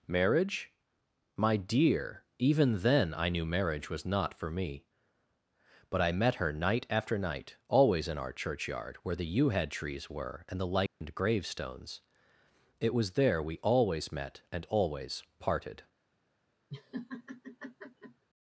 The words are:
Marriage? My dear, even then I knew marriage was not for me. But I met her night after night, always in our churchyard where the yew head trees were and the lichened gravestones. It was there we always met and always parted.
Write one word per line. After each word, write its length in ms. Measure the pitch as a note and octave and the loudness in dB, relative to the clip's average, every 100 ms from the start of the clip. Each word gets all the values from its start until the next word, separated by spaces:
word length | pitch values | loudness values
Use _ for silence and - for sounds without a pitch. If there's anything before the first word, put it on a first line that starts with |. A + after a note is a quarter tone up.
| - | 0
Marriage? 640 | F2+ F#2+ C#3+ G3 - - _ _ _ _ _ _ | 2 4 4 2 -4 -10 _ _ _ _ _ _
My 220 | - A2 G#2+ | 0 2 2
dear, 640 | F#2 A#2 D#3+ E2+ A#1 - _ _ | 2 4 4 4 -2 -12 _ _
even 400 | B2+ D3+ C3+ G#2 | 2 4 4 4
then 340 | G#2+ C#3 F2 | 4 4 2
I 160 | D#2 F2 | 0 0
knew 160 | F2 | 0
marriage 440 | E2 F2 F#2 D2+ - | 0 0 0 -2 -4
was 160 | D#2 | -6
not 280 | F2+ G2 E2+ | 0 0 0
for 160 | - E2 | -4 -6
me. 360 | F2 F2 C#2 _ _ _ _ _ _ _ _ _ - _ | -4 -4 -6 _ _ _ _ _ _ _ _ _ -20 _
But 120 | F#2 | 0
I 100 | F2 | 2
met 240 | F2+ A#2+ | 4 2
her 160 | - E2 | 2 -2
night 340 | D2+ F2 A#2 - | 0 0 0 0
after 280 | A2 - G#2 | -2 0 -2
night, 400 | F#2 C#2 - - _ | -2 -4 -10 -20 _
always 400 | B2 C3+ E2+ D#2+ | 4 6 4 0
in 100 | D2 | -4
our 160 | C2 | -6
churchyard 640 | - E2+ C#2+ - C2 A1 - | -6 -6 -6 -6 -6 -8 -8
where 120 | - | -6
the 100 | F2 | -4
yew 240 | E2 G2+ C#3+ | -2 2 2
head 220 | F#2+ D2+ | 2 -2
trees 380 | - D2+ C#2 - | -4 -6 -8 -8
were 360 | D2 B1+ - - | -8 -8 -10 -8
and 100 | F#2 | -4
the 80 | F#2 | 0
lichened 460 | F#2+ G2 _ D#2+ | 0 0 _ -12
gravestones. 880 | - G2 A2+ - - C2+ B1+ E2+ - _ _ _ _ _ _ _ _ | -2 0 0 -2 -8 -8 -10 -14 -16 _ _ _ _ _ _ _ _
It 140 | A2+ | 0
was 180 | A#2+ G2+ | 0 0
there 300 | C#3 C3+ E2+ | 2 4 2
we 180 | D#2 D#2+ | -2 -2
always 520 | G#2 B2+ G#2+ D#2+ - | 2 4 4 0 -4
met 300 | D2 C#2 - _ | -6 -8 -12 _
and 140 | F2 D#2+ | -8 -2
always 540 | G#2+ F2 C#2+ C2+ - - _ | 0 0 -2 -8 -10 -14 _
parted. 460 | - D#2+ - - - _ _ _ _ _ _ _ _ C#3 _ B3+ - A#3+ - C4 - - C4+ _ C4+ _ - _ _ _ | -2 -2 -4 -14 -20 _ _ _ _ _ _ _ _ -14 _ -12 -10 -16 -16 -18 -18 -16 -18 _ -20 _ -20 _ _ _